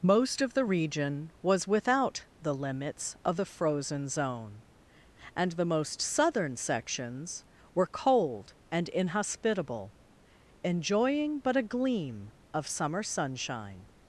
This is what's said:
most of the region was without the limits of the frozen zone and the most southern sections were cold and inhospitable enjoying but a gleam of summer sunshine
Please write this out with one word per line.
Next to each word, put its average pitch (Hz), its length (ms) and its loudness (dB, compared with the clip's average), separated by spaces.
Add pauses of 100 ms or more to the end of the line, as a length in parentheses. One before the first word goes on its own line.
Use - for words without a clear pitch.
most 214 380 4
of 262 140 0
the 269 100 4
region 156 640 0 (120)
was 185 240 4
without 240 640 2 (120)
the 156 140 -2
limits 135 640 -6 (100)
of 175 140 2
the 190 80 0
frozen 143 640 -2
zone 117 560 -4 (720)
and 180 160 0
the 175 120 0
most 160 360 0
southern 214 560 2
sections 127 880 -6 (280)
were 180 140 4
cold 160 680 2 (140)
and 170 200 0
inhospitable 175 1040 -2 (720)
enjoying 254 760 2
but 254 160 0
a 269 80 4
gleam 185 680 -2 (200)
of 151 140 -2
summer 170 360 -2
sunshine 120 840 -6 (220)